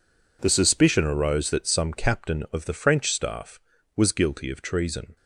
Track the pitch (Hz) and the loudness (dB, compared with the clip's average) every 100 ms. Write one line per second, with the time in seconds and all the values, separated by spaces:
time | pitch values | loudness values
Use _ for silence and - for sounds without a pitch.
0 | _ _ _ _ - - 87 - 156 - | _ _ _ _ 0 4 2 4 4 4
1 | 76 73 73 73 73 76 - - 80 76 | 0 0 0 0 0 -4 -2 -2 -2 0
2 | - 117 - 78 71 80 - 87 139 151 | 0 0 -4 -4 -4 -6 -6 0 2 2
3 | - - 58 57 - - _ _ _ - | 0 -4 -6 -8 -14 -20 _ _ _ 0
4 | 107 - 82 69 65 65 - 90 85 73 | 2 2 0 0 -8 -8 -4 -4 -2 -6
5 | - - | -12 -20